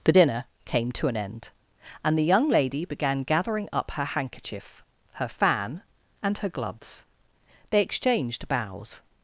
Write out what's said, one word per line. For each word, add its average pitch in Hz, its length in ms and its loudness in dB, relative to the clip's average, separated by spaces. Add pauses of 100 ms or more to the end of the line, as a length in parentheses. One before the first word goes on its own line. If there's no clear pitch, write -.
The 160 100 4
dinner 139 340 6 (180)
came 120 300 0
to - 140 -2
an 113 100 -2
end, 107 320 -8 (540)
and 156 140 4
the 156 60 4
young 214 260 4
lady 147 360 2
began 139 380 -2
gathering 202 500 0
up - 180 -2
her 143 140 -2
handkerchief, - 760 -8 (320)
her 123 140 -4
fan, 131 560 -2 (400)
and 202 140 -2
her 196 120 -4
gloves. - 540 -6 (680)
They 208 120 4
exchanged 180 680 -2
bows. 101 540 -4 (220)